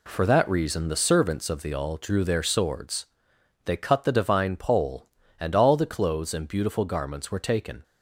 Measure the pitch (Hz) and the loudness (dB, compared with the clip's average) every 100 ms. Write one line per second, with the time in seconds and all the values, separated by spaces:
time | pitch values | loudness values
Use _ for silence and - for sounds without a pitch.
0 | - - 95 127 - 90 80 82 80 78 | -8 -2 4 4 4 0 0 -2 -2 -2
1 | - 170 95 78 - 78 76 69 73 80 | 4 4 4 -2 -4 -6 -4 -4 -4 -6
2 | - 101 90 85 - - 87 65 - - | -2 0 2 0 0 0 0 -4 -8 -10
3 | - _ _ _ _ _ - 87 - 135 | -10 _ _ _ _ _ -6 -6 0 2
4 | - 120 98 98 95 92 - 113 71 65 | 2 0 2 2 2 -2 0 0 0 -6
5 | _ _ _ _ 80 98 127 151 156 - | _ _ _ _ 0 4 6 4 0 0
6 | 92 78 80 82 78 98 104 - 95 87 | -2 0 -4 -6 -4 -2 -2 -2 -2 -4
7 | 71 71 - 98 - 110 - 60 - _ | -6 -8 -6 -6 -2 -2 -2 -16 -18 _